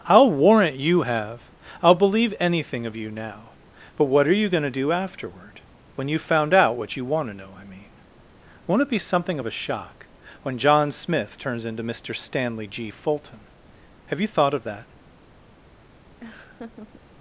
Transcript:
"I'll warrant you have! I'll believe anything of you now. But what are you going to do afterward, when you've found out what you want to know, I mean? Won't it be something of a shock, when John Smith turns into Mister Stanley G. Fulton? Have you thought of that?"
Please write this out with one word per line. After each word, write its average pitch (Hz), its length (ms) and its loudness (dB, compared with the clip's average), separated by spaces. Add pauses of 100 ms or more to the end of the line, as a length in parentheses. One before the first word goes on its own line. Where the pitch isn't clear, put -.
"I'll 226 240 8
warrant 160 460 4
you 156 260 2
have! 113 480 -6 (320)
I'll 175 120 8
believe 202 440 2
anything 156 480 -2
of 110 80 -10
you 110 160 -8
now. 107 420 -12 (420)
But 156 100 2
what 139 220 4
are 170 60 4
you 208 160 2
going 170 140 0
to 143 80 -2
do 135 200 -2
afterward, 170 720 -8 (320)
when 135 140 -6
you've 151 160 -2
found 156 320 2
out 139 200 6
what 110 200 -8
you 127 100 -6
want 143 240 -4
to 101 60 -12
know, 95 240 -18
I 98 40 -20
mean? 98 260 -20 (760)
Won't 202 160 0
it 285 80 -2
be 226 100 -2
something 175 400 -2
of 127 80 -6
a 110 60 -6
shock, - 560 -8 (360)
when 131 140 -6
John 147 340 4
Smith 139 460 -4
turns 120 280 -6
into 113 180 -6
Mister 117 300 -8
Stanley 117 520 -4
G. 107 260 -10
Fulton? - 540 -6 (600)
Have 151 160 -6
you 214 60 -2
thought 143 260 0
of 131 100 -6
that?" 104 260 -12 (2250)